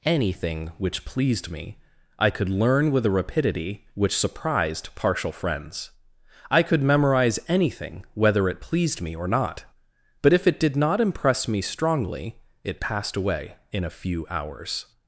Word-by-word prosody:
Anything 90 Hz, -, 0 dB
which 95 Hz, -2 st, -3 dB
pleased 120 Hz, -10 st, -1 dB
me 80 Hz, -, -11 dB, 0.4 s
I -, -, +5 dB
could -, -, -3 dB
learn 130 Hz, +10 st, +3 dB
with 130 Hz, -4 st, +2 dB
a 105 Hz, -, +4 dB
rapidity 95 Hz, -, -1 dB
which 100 Hz, -1 st, +1 dB
surprised 80 Hz, 0 st, -1 dB
partial -, -, -1 dB
friends. -, -, -6 dB, 0.6 s
I 165 Hz, -, +7 dB
could 160 Hz, -4 st, +2 dB
memorize 135 Hz, -5 st, +4 dB
anything 160 Hz, -, -1 dB
whether 105 Hz, -3 st, +4 dB
it 90 Hz, -, -4 dB
pleased 165 Hz, -, -1 dB
me 80 Hz, -1 st, -6 dB
or 85 Hz, +2 st, -6 dB
not, -, -, -1 dB, 0.6 s
but 145 Hz, -, +7 dB
if 180 Hz, +2 st, +4 dB
it 180 Hz, -, +4 dB
did 155 Hz, -3 st, +2 dB
not 150 Hz, +8 st, +2 dB
impress 140 Hz, -, +2 dB
me 105 Hz, -4 st, -1 dB
strongly 125 Hz, -, -2 dB, 0.2 s
it -, -, -7 dB
passed -, -, -3 dB
away -, -, -3 dB, 0.2 s
in 100 Hz, -3 st, -3 dB
a 85 Hz, -, -4 dB
few 85 Hz, -3 st, -6 dB
hours. 75 Hz, -4 st, -5 dB
115 Hz, 155 wpm, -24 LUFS, 90-150 Hz, 0.6 s, I